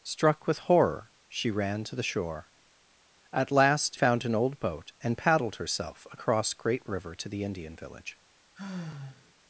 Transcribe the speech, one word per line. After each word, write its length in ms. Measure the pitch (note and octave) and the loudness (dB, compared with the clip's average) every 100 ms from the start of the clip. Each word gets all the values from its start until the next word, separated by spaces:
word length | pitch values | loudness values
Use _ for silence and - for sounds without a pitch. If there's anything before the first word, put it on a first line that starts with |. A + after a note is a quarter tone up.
Struck 440 | - - D#3 D3+ - | -12 2 2 4 -2
with 120 | D#3 | -2
horror, 520 | - F3 G#2+ D2 - _ _ | 4 6 6 2 -12 _ _
she 220 | - A#2+ | -4 -2
ran 320 | G#2 G2 G#2 | 0 0 -2
to 120 | A2 | -6
the 80 | B2+ | -6
shore. 460 | - G#2+ E2+ D#2 - _ _ _ _ _ _ _ _ | -4 -2 -4 -6 -12 _ _ _ _ _ _ _ _
At 200 | C3+ C3 | -2 2
last 480 | C#3 C#3 D3 - | 6 6 4 -2
found 320 | - C3 A#2+ A#2 | 2 2 2 0
an 80 | |
old 240 | A2 B2+ C#3+ | 0 0 -2
boat 340 | G2+ D2+ - _ | -4 -6 -12 _
and 160 | A#2+ A#2 | -4 0
paddled 380 | E3+ D#3+ A#2 - | 2 2 0 -6
herself 520 | E2+ - D#2 - - | -8 -6 -8 -10 -20
across 420 | - - A2 G#2+ | -6 0 0 0
Great 320 | - A#2 B2 - | -4 -2 -2 -4
River 280 | F#2+ D#2+ | -6 -6
to 160 | E2 G2+ | -12 -8
the 140 | G#2 | -6
Indian 320 | G2+ F#2 D#2+ D#2+ | -4 -6 -10 -12
village. 420 | C#2 - - - _ _ _ - G3 F#3 D#3+ D3 C3+ C3 _ _ | -16 -14 -16 -16 _ _ _ -16 -10 -8 -8 -10 -14 -16 _ _